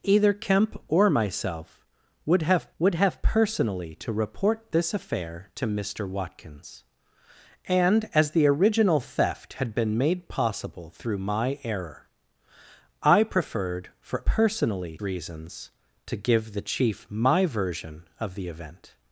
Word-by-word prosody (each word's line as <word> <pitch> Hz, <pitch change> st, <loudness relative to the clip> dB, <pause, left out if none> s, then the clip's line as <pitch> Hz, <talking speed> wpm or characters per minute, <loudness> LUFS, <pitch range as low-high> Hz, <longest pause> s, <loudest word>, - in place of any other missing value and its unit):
Either 205 Hz, 0 st, +5 dB
Kemp 205 Hz, 0 st, +1 dB
or 195 Hz, +6 st, +5 dB
myself 95 Hz, -, -2 dB, 0.5 s
would 170 Hz, +3 st, +4 dB
have 180 Hz, +2 st, +1 dB
would 180 Hz, +3 st, +3 dB
have 190 Hz, +2 st, +1 dB
personally 110 Hz, -, +1 dB
to 115 Hz, -, -6 dB
report 195 Hz, -, -1 dB
this 165 Hz, +2 st, +2 dB
affair 90 Hz, -, -5 dB
to 130 Hz, -, -3 dB
Mister 105 Hz, -1 st, -3 dB
Watkins, 85 Hz, -6 st, -9 dB, 0.9 s
and, 185 Hz, +5 st, +3 dB
as 155 Hz, -1 st, +4 dB
the 150 Hz, -4 st, +5 dB
original 190 Hz, +2 st, +4 dB
theft 125 Hz, -, -2 dB
had 130 Hz, -4 st, -3 dB
been 110 Hz, -1 st, 0 dB
made 170 Hz, +8 st, 0 dB
possible 100 Hz, -, -4 dB
through 110 Hz, -4 st, -4 dB
my 110 Hz, +8 st, -1 dB
error, 95 Hz, -, -6 dB, 0.9 s
I 210 Hz, -, +7 dB
preferred, 100 Hz, -, -2 dB
for -, -, -6 dB
personally 110 Hz, -, +1 dB
reasons, 85 Hz, -4 st, -7 dB, 0.4 s
to -, -, -5 dB
give 110 Hz, +1 st, +1 dB
the 100 Hz, -1 st, -4 dB
Chief 115 Hz, -6 st, -1 dB
my 130 Hz, -, +3 dB
version 90 Hz, -, -5 dB
of 105 Hz, -5 st, -5 dB
the 95 Hz, -3 st, -6 dB
event. 85 Hz, +1 st, -13 dB
115 Hz, 130 wpm, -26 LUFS, -, 0.9 s, I